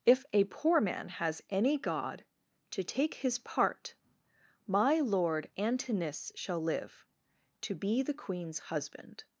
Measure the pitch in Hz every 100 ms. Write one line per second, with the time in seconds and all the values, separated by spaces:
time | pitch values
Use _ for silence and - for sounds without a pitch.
0 | - 254 - 214 202 - 311 339 202 90
1 | - - 165 156 - 190 240 294 185 156
2 | 131 135 - _ _ _ _ - 175 -
3 | 311 - 262 - - - 214 - - -
4 | _ _ _ _ _ _ - 190 247 320
5 | 262 196 170 156 - - 208 254 - 202
6 | 160 147 - - - 175 160 147 - -
7 | _ _ _ _ _ _ - 165 196 233
8 | 269 285 - 180 170 156 - 160 - -
9 | - - - _